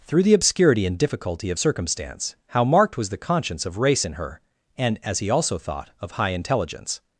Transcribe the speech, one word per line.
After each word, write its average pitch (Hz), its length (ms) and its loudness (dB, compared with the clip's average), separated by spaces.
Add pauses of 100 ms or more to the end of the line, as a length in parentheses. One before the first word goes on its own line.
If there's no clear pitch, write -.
Through 165 200 2
the 214 100 8
obscurity 151 520 4
and 90 120 -2
difficulty 92 520 -2
of 87 100 -2
circumstance, - 800 -4 (120)
how 120 160 2
marked 180 320 4
was 107 120 -4
the 98 80 -6
conscience 147 480 -4
of 92 140 -6
race 131 280 2
in 80 80 -6
her, 78 280 -8 (360)
and, 117 260 -2
as 101 180 -4
he 101 100 -4
also 123 280 0
thought, 71 320 -8 (100)
of 98 120 -10
high 101 180 -2
intelligence! 90 680 -4 (200)